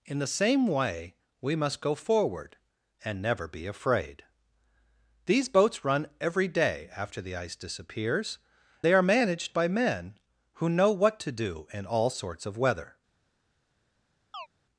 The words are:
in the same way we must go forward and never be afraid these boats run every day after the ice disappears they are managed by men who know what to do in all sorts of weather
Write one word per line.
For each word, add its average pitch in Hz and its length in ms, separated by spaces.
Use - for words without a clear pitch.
in 143 140
the 139 80
same 254 380
way 113 500
we 143 140
must 147 260
go 147 140
forward 135 600
and 101 180
never 107 260
be 80 180
afraid 98 580
these 247 240
boats 208 360
run 139 220
every 170 280
day 104 480
after 101 260
the 92 140
ice 87 200
disappears 113 800
they 170 80
are 190 100
managed 190 500
by 170 140
men 160 520
who 165 140
know 185 240
what 208 280
to 147 120
do 92 400
in 101 140
all 113 240
sorts 90 360
of 101 100
weather 117 400